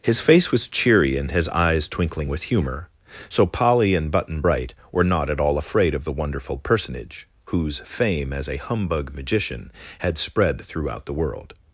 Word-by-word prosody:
His 115 0 +4
face 175 +3 +7
was 125 0 +3
cheery 105 - +4
and 70 0 -4
his 85 -1 +1
eyes 80 -2 +2
twinkling 80 -5 -4
with 75 +4 -5
humor, 85 - -2 0.4
so - - +4
Polly 120 -5 +3
and 80 -4 -1
Button 80 -2 -2
Bright 65 -3 -1 0.2
were 90 - +2
not 85 -5 0
at 75 -1 -2
all 75 0 +1
afraid 75 - +1
of - - -6
the - - -4
wonderful 75 -3 -6
personage 60 -1 -3 0.2
whose 75 -4 -2
fame 70 -2 -2
as 70 0 -3
a - - -5
humbug 85 - -4
magician 70 -2 -3 0.3
had 85 -2 -2
spread - - +1
throughout - - -7
the 70 - -7
world. 75 -2 -6
80 Hz, 180 wpm, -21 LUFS, 70-90 Hz, 0.4 s, face